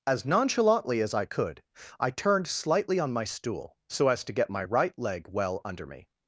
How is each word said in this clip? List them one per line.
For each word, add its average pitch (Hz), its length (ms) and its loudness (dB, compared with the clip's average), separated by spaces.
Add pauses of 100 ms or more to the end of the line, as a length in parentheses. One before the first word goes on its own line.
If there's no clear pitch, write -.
As 127 180 0
nonchalantly 214 720 4
as 107 140 0
I 104 120 0
could 92 360 -2 (380)
I 127 100 0
turned 190 380 2
slightly 190 520 0
on 139 140 -2
my 113 100 -2
stool - 540 -8 (100)
so 139 220 2
as 123 140 2
to 120 100 -8
get 113 160 0
my 98 140 -4
right 120 360 0
leg 95 300 -4
well 92 380 -2
under 90 220 -10
me. 69 200 -16 (200)